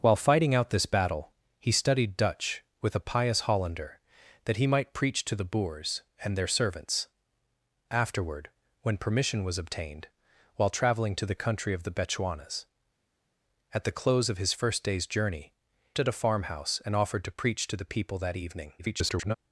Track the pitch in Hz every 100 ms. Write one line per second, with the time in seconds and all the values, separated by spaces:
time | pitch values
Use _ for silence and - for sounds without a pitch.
0 | 117 107 - 156 156 127 120 101 - 101
1 | 92 78 - _ _ _ 123 113 - 131
2 | 113 95 104 - - - _ _ 107 104
3 | - 120 120 107 - 104 90 82 76 -
4 | _ _ - - - 110 135 139 135 -
5 | 135 - - 104 92 110 92 76 78 -
6 | _ _ 104 95 90 - 113 82 78 -
7 | - _ _ _ _ _ _ _ _ 117
8 | 117 - 85 73 - _ _ _ 117 104
9 | - 110 135 110 95 90 85 - 78 76
10 | - _ _ _ _ - 101 - 123 113
11 | 110 95 101 95 - 107 - 92 87 92
12 | 90 - 92 78 67 - - _ _ _
13 | _ _ _ _ _ _ _ 110 - -
14 | - 127 117 95 95 - 120 - - 95
15 | - 107 107 80 - _ _ _ _ -
16 | 131 - 113 107 82 80 71 - - 104
17 | 104 104 92 - 123 110 - 98 - 110
18 | 98 95 90 92 90 87 73 - 110 107
19 | - 90 104 107 _